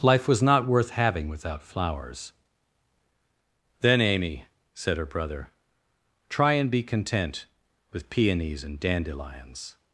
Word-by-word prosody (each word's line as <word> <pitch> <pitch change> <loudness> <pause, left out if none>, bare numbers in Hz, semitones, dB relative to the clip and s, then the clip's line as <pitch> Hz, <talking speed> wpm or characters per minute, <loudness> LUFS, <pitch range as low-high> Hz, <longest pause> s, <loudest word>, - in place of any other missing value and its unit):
Life 130 0 +6
was 135 -4 +4
not 135 -1 +5
worth 120 -1 +3
having 110 -11 0
without 75 0 -8
flowers. 75 -6 -7 1.5
"Then, 120 0 +6
Amy," 95 -7 0 0.3
said - - -2
her 80 - -4
brother, 75 -1 -7 0.8
"try 145 +1 +4
and 140 -3 +1
be 125 -1 +2
content 105 - -3 0.5
with - - -10
peonies 85 - 0
and 75 -1 -11
dandelions." 80 -5 -6
90 Hz, 120 wpm, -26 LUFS, 75-120 Hz, 1.5 s, Life